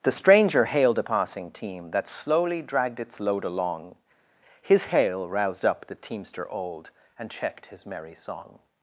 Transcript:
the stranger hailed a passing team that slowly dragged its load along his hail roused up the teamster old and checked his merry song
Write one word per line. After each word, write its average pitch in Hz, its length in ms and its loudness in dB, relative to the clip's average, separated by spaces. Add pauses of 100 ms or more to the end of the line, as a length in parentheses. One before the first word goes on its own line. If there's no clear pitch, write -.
the 139 80 4
stranger 185 540 6
hailed 127 320 2
a 107 60 0
passing 98 500 -4
team 90 400 -10
that 98 160 0
slowly 170 540 -2
dragged 127 380 -2
its - 200 -10
load 101 240 0
along 90 520 -4 (640)
his - 240 4
hail 98 420 2
roused 98 380 -2
up 95 220 2
the 101 80 -12
teamster - 540 -10
old 90 420 -8 (260)
and 113 140 -10
checked - 360 -8
his 98 200 -18
merry 82 280 -10
song - 440 -14 (240)